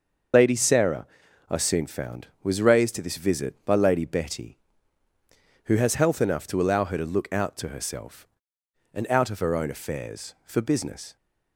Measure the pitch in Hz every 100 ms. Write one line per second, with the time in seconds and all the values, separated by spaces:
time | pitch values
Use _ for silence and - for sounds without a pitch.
0 | _ _ _ 123 123 120 - 131 98 67
1 | - _ _ _ _ 85 - 87 73 -
2 | 64 60 - _ 98 95 113 117 117 -
3 | 85 - 92 78 67 _ - 104 98 87
4 | 78 90 80 - 57 - _ _ _ _
5 | _ _ _ _ _ _ - 110 120 -
6 | 160 165 104 78 - 92 92 101 92 87
7 | 80 95 - 98 98 - 82 69 - 65
8 | 53 - _ _ _ _ _ _ _ -
9 | 113 127 123 104 85 85 76 65 - 73
10 | 58 53 - _ _ 120 120 147 - 50
11 | - _ _ _ _